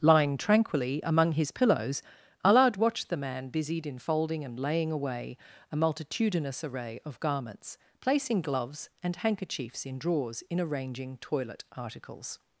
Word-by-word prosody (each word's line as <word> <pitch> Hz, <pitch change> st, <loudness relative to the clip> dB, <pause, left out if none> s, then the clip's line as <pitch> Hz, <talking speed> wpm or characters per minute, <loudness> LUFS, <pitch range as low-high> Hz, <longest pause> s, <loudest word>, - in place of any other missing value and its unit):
Lying 150 Hz, -3 st, +8 dB
tranquilly 150 Hz, -, +3 dB
among 165 Hz, 0 st, +4 dB
his 155 Hz, -2 st, +1 dB
pillows, 205 Hz, -, +3 dB, 0.4 s
Allard 245 Hz, +4 st, +8 dB
watched 225 Hz, +2 st, +1 dB
the 175 Hz, -, -1 dB
man 130 Hz, -2 st, -5 dB
busied 160 Hz, +3 st, -2 dB
in 135 Hz, -4 st, -6 dB
folding 160 Hz, +2 st, 0 dB
and 125 Hz, -3 st, -9 dB
laying 160 Hz, +4 st, 0 dB
away 135 Hz, -5 st, -4 dB, 0.3 s
a -, -, -5 dB
multitudinous 160 Hz, -, 0 dB
array 125 Hz, -5 st, -6 dB
of 150 Hz, -4 st, -10 dB
garments, 140 Hz, -8 st, -3 dB, 0.2 s
placing 265 Hz, -6 st, +2 dB
gloves 140 Hz, -1 st, -3 dB
and 175 Hz, 0 st, -2 dB
handkerchiefs 170 Hz, -, -2 dB
in 130 Hz, -1 st, -7 dB
drawers 140 Hz, -8 st, -1 dB
in 175 Hz, -, -1 dB
arranging 130 Hz, -5 st, -4 dB
toilet 130 Hz, -1 st, -4 dB
articles. -, -, -9 dB
150 Hz, 145 wpm, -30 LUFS, 130-170 Hz, 0.4 s, Lying